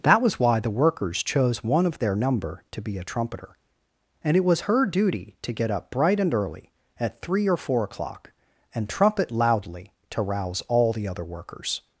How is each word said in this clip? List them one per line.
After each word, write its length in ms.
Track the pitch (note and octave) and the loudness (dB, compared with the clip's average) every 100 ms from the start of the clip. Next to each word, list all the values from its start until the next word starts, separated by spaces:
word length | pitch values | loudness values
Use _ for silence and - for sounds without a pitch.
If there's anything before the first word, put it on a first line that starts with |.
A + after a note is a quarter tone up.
That 180 | C#3+ G#3+ | 6 6
was 180 | A#3+ - | 4 2
why 200 | A#2+ A2+ | 2 2
the 120 | A2 | 0
workers 500 | G#2+ D#3+ - F2+ F2 | 2 2 2 -4 -4
chose 420 | - C#3 B2+ A#2 | -2 2 2 0
one 220 | A2 D3+ | 0 0
of 140 | F3+ - | 0 0
their 160 | A2 | -2
number 480 | G2 C3 B2 E2 E2 _ | 0 0 0 -2 -10 _
to 100 | - | -10
be 160 | A2 G2 | -6 -8
a 60 | |
trumpeter. 540 | F2+ A#2+ A#2 - - _ _ _ _ _ _ _ | -6 -4 -4 -8 -14 _ _ _ _ _ _ _
And 120 | D3+ | 0
it 80 | F3 | 2
was 180 | F3+ E3+ | 4 2
her 240 | - A#3+ | 2 2
duty 500 | B3 F#3 G#3 A2 G#2 _ | 2 2 0 0 -8 _
to 100 | - | -8
get 180 | A2+ A2+ | -2 -2
up 200 | G2+ - | -2 -4
bright 280 | B2 D#3+ G3+ | 0 2 2
and 140 | F#3+ | 2
early, 380 | A#2 F#2 E2+ - _ _ _ | 0 -2 -6 -18 _ _ _
at 220 | A#2 - | -4 -4
three 260 | - G3 G3+ | -4 0 0
or 100 | F3 | 0
four 260 | - B2 | 0 -2
o'clock, 480 | G2+ - - - - _ _ _ _ | -2 -6 -8 -8 -20 _ _ _ _
and 160 | A#2+ G#2 | -6 -6
trumpet 420 | - G#3 G#3+ F#3 | 2 2 4 -2
loudly 600 | A#2 A#2 A2 G2 F2 F#2+ _ _ | 0 2 2 0 -12 -14 _ _
to 100 | - | -4
rouse 400 | G2 G2+ F#2 F#2 - | -2 -2 -4 -6 0
all 240 | A#2+ A#2 | 4 4
the 140 | A2 G2+ | 0 -4
other 180 | F2+ | -6
workers. 560 | E2+ E2+ - - - - _ _ | -8 -10 -12 -10 -6 -8 _ _